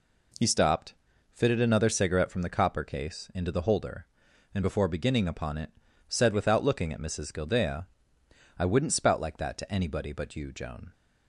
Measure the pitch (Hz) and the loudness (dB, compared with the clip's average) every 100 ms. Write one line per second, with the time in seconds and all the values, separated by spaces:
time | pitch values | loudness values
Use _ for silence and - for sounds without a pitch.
0 | _ _ _ - 117 - 82 82 - _ | _ _ _ -2 0 4 4 2 -4 _
1 | _ _ _ - 120 117 117 110 110 - | _ _ _ 0 2 4 4 4 4 2
2 | 92 92 87 90 87 - 92 78 71 73 | 2 4 2 -2 -4 2 2 0 -6 -6
3 | 76 - - 92 87 87 87 98 - - | -6 -10 -10 -4 -2 0 0 0 -2 -12
4 | - _ _ _ _ 101 92 - 95 85 | -16 _ _ _ _ -2 0 2 0 0
5 | 127 127 90 - 78 76 80 _ _ _ | 0 2 0 -2 -6 -6 -8 _ _ _
6 | _ - 117 104 107 107 139 - 82 62 | _ 2 2 2 2 2 2 -2 -4 -4
7 | 76 - 73 - 78 117 85 71 90 _ | -6 -6 -8 -8 -2 0 0 -4 -10 _
8 | _ _ _ _ - - 92 104 98 - | _ _ _ _ -20 -2 2 2 0 2
9 | - - 80 - 71 - - 98 85 76 | 2 2 -2 -4 -6 -6 -4 -2 -2 -4
10 | 73 71 71 80 69 64 64 58 85 _ | -6 -8 -8 -8 -10 -8 -10 -10 -16 _
11 | _ _ | _ _